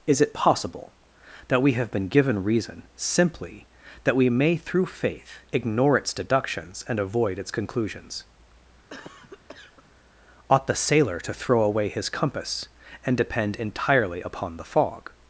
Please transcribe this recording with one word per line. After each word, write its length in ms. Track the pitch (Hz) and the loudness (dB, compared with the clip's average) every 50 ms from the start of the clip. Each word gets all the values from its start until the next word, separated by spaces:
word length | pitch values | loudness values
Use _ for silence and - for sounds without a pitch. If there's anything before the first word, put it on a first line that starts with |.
| _ | _
Is 140 | - 143 131 | 2 4 4
it 120 | 147 - - | 4 0 2
possible 600 | - - 170 139 - - - - - - - _ _ _ _ _ _ - - - - - | 2 4 4 4 4 -2 -8 -8 -10 -16 -16 _ _ _ _ _ _ -20 -20 -20 -20 -2
that 140 | - 131 123 | 0 2 4
we 120 | 131 143 120 | 4 4 2
have 180 | 120 123 101 | 2 -2 -2
been 160 | - 104 98 | -2 -4 -4
given 360 | 92 - 143 135 139 117 98 92 | 4 4 4 4 4 0 0 0
reason 440 | 104 113 117 101 - - - - - _ | 2 2 2 0 -2 -12 -18 -20 -20 _
simply 720 | - - - - - 175 170 - - 92 85 104 104 - _ _ - - - - - - | -8 -6 0 2 4 2 2 2 -6 -14 -14 -14 -18 -20 _ _ -20 -20 -20 -20 -2 0
that 120 | 135 120 | 2 4
we 140 | 131 131 123 | 4 4 4
may 280 | 120 123 143 160 170 | 4 4 4 2 2
through 300 | 156 - - - 180 185 | 0 -4 -2 0 0 0
faith 540 | - - - - 107 80 - - - - - - _ | 0 -4 -4 -4 -4 -4 -4 -16 -20 -20 -20 -12 _
ignore 440 | - 127 - 117 107 113 131 143 139 | -4 -2 -2 0 0 2 4 4 4
its 180 | 104 - - - | 2 0 -2 -6
deductions 720 | - 95 - 131 - - - - - 80 87 95 - - | -6 -2 0 0 0 0 -2 -8 -8 -10 -12 -14 -14 -6
and 120 | - 123 104 | -4 -2 -2
avoid 380 | 101 95 98 120 117 101 92 | -2 0 0 0 0 0 -2
its 140 | 95 92 - | -4 -8 -6
conclusions? 720 | - 120 104 - - 123 110 98 - - - - - - - _ _ _ - _ - - _ - - - _ _ - - - - - - - - - _ _ _ - - - - _ - _ - _ _ _ _ _ _ - - - - _ _ | -6 -6 -6 -4 -4 -4 -4 -4 -6 -12 -14 -14 -14 -14 -14 _ _ _ -20 _ -20 -20 _ -20 -20 -20 _ _ -18 -18 -18 -20 -20 -20 -20 -20 -20 _ _ _ -20 -20 -20 -20 _ -20 _ -20 _ _ _ _ _ _ -20 -20 -20 -20 _ _
Ought 180 | 135 135 - | 2 2 2
the 80 | - 127 | -2 -4
sailor 440 | - - - 151 156 147 104 87 82 | -2 0 2 4 4 4 2 -2 -6
to 120 | - - | -6 -8
throw 300 | 104 - - - 127 113 | -8 -6 0 2 4 4
away 260 | 110 104 104 107 107 98 | 4 4 2 0 -2 0
his 200 | - 110 98 - | -4 -6 -6 -6
compass 600 | - - - 143 - 101 - - - - - - _ _ - - - - - | -4 -2 -2 -2 -4 -6 -8 -8 -10 -10 -10 -14 _ _ -20 -20 -20 -8 -4
and 120 | 135 127 | -2 0
depend 400 | 117 117 - - 120 107 104 101 | 0 0 -2 -2 -2 -2 -2 -4
entirely 640 | - 117 107 - - - - 139 131 110 90 87 90 | -4 -8 -8 -6 -4 0 2 2 2 2 0 -6 -8
upon 360 | - 87 - - 101 87 82 | -8 -10 -8 -8 -8 -8 -8
the 80 | 82 - | -12 -14
fog? 460 | - - 160 147 196 - 85 - - - _ - | 0 0 2 2 2 -4 -10 -16 -18 -20 _ -20